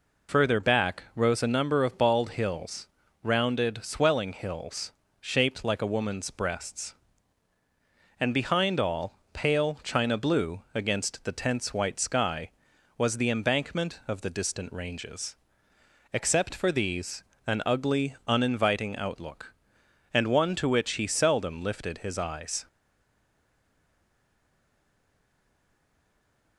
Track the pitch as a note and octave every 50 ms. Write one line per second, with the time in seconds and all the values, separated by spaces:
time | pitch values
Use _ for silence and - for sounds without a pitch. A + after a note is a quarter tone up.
0 | _ _ _ _ _ - - C#3+ C#3+ B2+ A#2+ G#2+ G2 B2 A#2+ A#2+ F#2+ F2+ - -
1 | - - _ A2+ A#2 A#2 A#2 - A#2+ A#2 A#2+ C3 C#3+ C#3+ D3 C#3+ C3 B2+ - -
2 | B2 A#2 A#2 A#2 A#2+ A2 - - A2+ G2 F2 D#2+ - - - - - _ _ _
3 | _ _ _ _ - A2+ A2+ A#2 A#2+ B2 B2 A#2+ A#2+ A#2 G#2+ A2+ - - - -
4 | D3 D#3 D3+ B2 G2+ F#2+ F#2 - - G2 F2 D#2+ - - - - - - _ _
5 | _ _ _ _ - - - C3+ B2+ C3+ - - - A2+ G#2+ - A2+ G#2 G#2 A2
6 | A2 G#2 G2 F#2+ F#2 - - - G2+ F2+ E2+ - - - - - - - - _
7 | _ _ _ _ _ _ _ _ _ _ _ _ _ _ _ _ _ _ _ _
8 | _ _ _ _ B2+ B2 A#2+ C3+ B2 - F3 F3 F#3+ G3 F#3+ D3 G#2+ F2 E2 E2
9 | E2+ - _ _ _ _ _ - - D3+ D3 D3 D3+ D3+ D3+ - - - - B2+
10 | A#2 A#2+ A#2 A2 G#2 D3 E3+ C#3 F2+ E2 E2+ F#2 - _ _ A2+ G2+ A2 G2+ G2
11 | - - - - - G2+ F2+ - - B2+ B2 B2 - - - G#2 G2+ F#2+ - -
12 | - - - B2+ A2+ F2+ E2 D#2 E2 - _ _ _ _ _ _ _ _ _ -
13 | A#2+ A#2 A2+ A#2+ A#2+ A#2+ A#2 A2+ G#2 B2 B2+ C#3+ C#3 - - E3+ E3+ E3+ - -
14 | - - G#2+ G2 - - E2 G2+ F#2+ - - - F2+ F2+ - F2+ F2+ F2+ F2 E2+
15 | - - - - - - - _ _ _ _ _ _ _ _ _ _ _ _ _
16 | _ _ - B2 - - - E3 F#3 - - - - F#3 D#3+ C3+ G#2 F#2 F2 F2
17 | F2 - - - _ _ _ _ _ - A2 G#2+ - A2+ B2 C3 C3 C#3 C#3 C#3
18 | C#3 C3 C3 - _ - A#2 A#2+ B2 B2+ B2 A2 A2 G#2+ G#2 G2+ A2 G2+ G2+ -
19 | G2 F#2+ - - E2+ D#2+ - _ - - _ _ _ _ _ _ _ _ _ _
20 | _ _ - A#2+ A2+ A2 A#2+ D3 D#3+ F3 F#3 - - C3+ B2 A#2+ A2+ - - -
21 | G#2+ F#2+ - - D3+ D#3+ D#3 A#2 F#2 F2 E2 E2 F2 G2+ G#2 - - F2+ D#2+ -
22 | - G2+ F2+ F#2+ F2 E2 D#2 D#2 E2 - - - - _ _ _ _ _ _ _
23 | _ _ _ _ _ _ _ _ _ _ _ _ _ _ _ _ _ _ _ _
24 | _ _ _ _ _ _ _ _ _ _ _ _ _ _ _ _ _ _ _ _
25 | _ _ _ _ _ _ _ _ _ _ _ _ _ _ _ _ _ _ _ _
26 | _ _ _ _ _ _ _ _ _ _ _